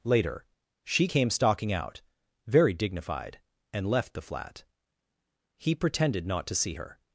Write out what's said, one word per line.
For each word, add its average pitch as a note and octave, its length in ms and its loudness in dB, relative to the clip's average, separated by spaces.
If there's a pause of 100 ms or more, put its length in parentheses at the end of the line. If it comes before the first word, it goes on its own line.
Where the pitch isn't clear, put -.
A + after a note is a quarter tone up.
Later A2 440 0 (360)
she - 240 2
came C3+ 280 2
stalking G#2+ 420 2
out, - 300 -6 (420)
very C3+ 280 6
dignified, E2 680 -4 (340)
and G2+ 160 -4
left A#2+ 240 -2
the - 80 -10
flat. - 420 -12 (960)
He D#3+ 160 -2
pretended D3 520 0
not F2+ 220 -2
to F2+ 80 -6
see - 200 -2
her. - 260 -12 (140)